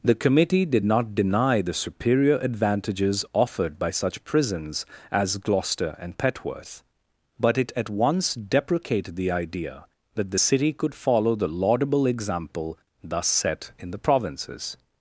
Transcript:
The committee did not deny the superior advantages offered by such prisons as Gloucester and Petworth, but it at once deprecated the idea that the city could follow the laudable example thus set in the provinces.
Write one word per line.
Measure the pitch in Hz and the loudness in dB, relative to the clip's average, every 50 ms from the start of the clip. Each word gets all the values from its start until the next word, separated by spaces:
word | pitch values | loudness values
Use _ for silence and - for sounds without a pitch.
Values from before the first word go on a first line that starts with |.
| - | 4
The | 123 117 | 4 2
committee | - - 135 131 151 170 160 185 190 190 | 4 4 4 6 6 6 6 4 2 2
did | 160 123 110 98 | 2 2 2 4
not | 104 110 120 120 110 104 | 4 2 2 2 0 0
deny | 104 98 95 98 107 127 135 127 107 | 0 2 2 2 2 2 2 2 2
the | 92 87 85 | 0 0 -4
superior | - - 87 - _ - 117 127 135 139 143 147 | -4 -6 -8 -10 _ 2 2 4 4 4 2 2
advantages | - - 131 120 104 107 104 104 104 - 110 98 95 98 98 98 101 - - - | 2 0 -4 -2 0 0 2 2 0 -2 -4 -2 0 2 2 2 0 -4 0 2
offered | 101 123 - - - 92 80 76 - | 2 2 2 2 -2 -2 -2 -2 -4
by | 85 85 | -4 -4
such | - - 101 92 - - _ | -2 -2 -4 -4 -4 -6 _
prisons | - - 156 147 113 95 82 78 76 78 - - _ - - - - | 0 0 0 0 0 -4 -6 -6 -8 -8 -8 -10 _ -16 -20 -10 -4
as | 101 101 101 92 98 | -2 -2 0 0 -4
Gloucester | 98 - - 101 95 - - - - 87 80 78 - | -4 0 0 0 0 0 -2 -4 -2 -4 -4 -4 -8
and | 87 87 85 | -12 -10 -6
Petworth, | - - 131 - - - 67 65 - - - - - _ _ _ _ _ _ _ _ _ _ _ | -2 -2 -2 -2 -2 -8 -8 -8 -8 -12 -16 -20 -20 _ _ _ _ _ _ _ _ _ _ _
but | - - 117 117 | 2 2 4 4
it | 131 123 - - | 2 0 -2 -2
at | 123 110 107 | -6 -4 -4
once | 104 101 113 135 165 185 175 - - | 0 0 2 2 2 0 -2 -4 -6
deprecated | 123 104 98 123 139 - - 180 165 - - 123 101 87 - 85 | -6 -4 2 2 2 2 2 -2 -2 0 -2 -2 -2 -2 -4 -6
the | 90 92 92 | -2 -2 0
idea | 87 87 87 85 85 90 80 69 65 67 - _ _ _ _ _ _ | 0 -2 -2 -4 -6 -6 -6 -6 -10 -12 -18 _ _ _ _ _ _
that | - 101 95 | -4 -4 0
the | 98 | 0
city | 92 - - 143 131 143 156 | 0 2 2 2 2 2 -2
could | 151 - - 151 - | -2 -2 -4 -4 -4
follow | - - 135 123 110 107 113 117 | -4 0 2 2 4 4 2 2
the | 107 101 78 | 0 -2 -2
laudable | 80 90 95 101 117 123 139 139 143 143 139 | 0 0 2 2 4 2 2 0 2 2 2
example | 127 123 120 107 104 90 85 82 - - 85 80 80 80 _ _ _ _ _ | 2 0 -2 -4 -4 -4 -4 -6 -6 -6 -6 -6 -6 -8 _ _ _ _ _
thus | - 82 82 82 - | -10 -4 -4 -2 -2
set | - - - - 82 76 - - - - - | 0 -2 0 0 -2 -4 -4 -8 -18 -16 -14
in | - 90 | -10 -10
the | 92 104 | -10 -2
provinces. | - - 143 131 110 90 - - - - - - - - - _ _ _ _ _ | 2 2 4 4 2 -2 -6 -8 -10 -12 -10 -12 -12 -12 -14 _ _ _ _ _